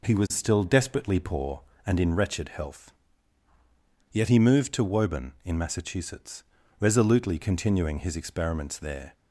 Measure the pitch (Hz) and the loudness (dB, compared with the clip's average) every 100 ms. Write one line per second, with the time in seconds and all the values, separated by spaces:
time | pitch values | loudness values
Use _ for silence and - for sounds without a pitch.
0 | - 104 101 - - 104 95 135 - - | 2 2 2 -2 2 2 4 2 2 -6
1 | - 92 - 78 69 67 _ _ - 92 | 0 -2 -2 -6 -6 -8 _ _ -2 0
2 | 87 85 98 - 76 - 73 - - _ | 2 2 -2 -4 -10 -8 -10 -12 -20 _
3 | _ _ _ _ _ _ _ _ _ _ | _ _ _ _ _ _ _ _ _ _
4 | _ 107 110 120 113 139 131 - 101 107 | _ -2 4 6 6 4 2 -4 -2 0
5 | 87 76 64 _ 90 82 82 - - 92 | 0 -2 -8 _ -6 -4 -4 -8 -8 -8
6 | - - - - _ _ _ _ 104 110 | -8 -14 -16 -20 _ _ _ _ 2 4
7 | 107 120 101 80 - 90 110 95 78 73 | 4 4 2 -4 -2 0 0 0 0 -2
8 | 90 80 - - 82 80 71 - 76 69 | -6 -8 -8 -4 -4 -4 -6 -10 -10 -10
9 | 69 _ _ | -12 _ _